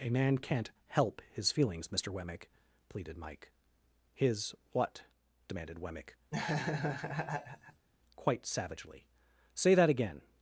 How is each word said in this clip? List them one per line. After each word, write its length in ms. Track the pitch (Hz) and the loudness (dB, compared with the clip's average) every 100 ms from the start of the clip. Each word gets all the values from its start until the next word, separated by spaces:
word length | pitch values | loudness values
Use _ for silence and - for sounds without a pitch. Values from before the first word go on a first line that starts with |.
"A 80 | 131 | 2
man 300 | 123 135 131 | 4 4 2
can't 320 | - 131 107 _ _ | 2 -2 -2 _ _
help 340 | - 113 - - | 2 2 0 -12
his 200 | - 101 | -4 -2
feelings, 400 | - 127 85 - | 2 2 0 -4
Mister 200 | 98 - | -4 -4
Wemmick," 380 | 95 87 85 - _ _ _ _ | -8 -8 -10 -14 _ _ _ _
pleaded 300 | 104 80 80 | -10 -8 -10
Mike. 320 | 78 73 - _ _ _ _ _ _ | -10 -12 -20 _ _ _ _ _ _
"His 400 | - 131 107 - - _ | 0 0 0 -6 -12 _
what?" 320 | - - - - _ _ _ - | -2 -2 -4 -20 _ _ _ -10
demanded 300 | 90 80 82 | -8 -8 -8
Wemmick, 380 | 85 80 - - _ - - 151 160 151 147 135 151 147 - 151 - - - _ _ _ _ | -8 -10 -14 -20 _ -6 -2 -2 -2 -2 -2 -4 -6 -6 -4 -6 -8 -18 -20 _ _ _ _
quite 300 | - - 123 | -2 0 0
savagely. 640 | - - 87 78 - 69 _ _ _ _ _ | -2 -6 -6 -10 -14 -18 _ _ _ _ _
"Say 180 | - 185 | 2 6
that 160 | 185 165 | 8 8
again!" 320 | 127 107 71 - _ | 6 0 -4 -18 _